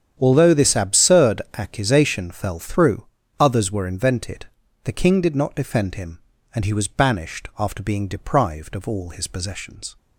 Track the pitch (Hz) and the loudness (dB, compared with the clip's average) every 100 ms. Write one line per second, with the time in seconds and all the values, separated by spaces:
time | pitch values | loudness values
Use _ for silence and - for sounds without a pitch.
0 | _ _ 131 131 170 151 135 120 98 - | _ _ 4 6 6 6 4 2 0 2
1 | - 180 127 98 - - 101 - 101 139 | 6 6 6 2 -8 -10 -8 -6 2 4
2 | 147 - 87 - 101 85 - - 160 98 | 4 -2 -8 -8 -8 -8 -4 2 2 2
3 | _ _ _ _ 143 120 95 104 92 92 | _ _ _ _ 2 2 0 -4 -4 0
4 | 127 123 - - - _ _ _ - - | 0 0 -6 -14 -16 _ _ _ -10 2
5 | 180 190 175 139 147 - 139 120 98 - | 2 4 2 0 -2 -4 -2 -2 -2 -6
6 | 87 85 _ _ _ 123 98 104 101 - | -12 -14 _ _ _ -4 -2 -2 -2 0
7 | 135 101 80 - - - 104 - 101 101 | 0 0 -6 -14 -16 -6 -6 -4 -4 -4
8 | 98 - - 143 104 76 80 101 117 104 | -4 -8 0 0 0 -4 -12 -10 -8 -8
9 | 87 90 - 95 92 92 - 110 - - | -8 -12 -10 -8 -8 -10 -14 -16 -16 -18
10 | _ | _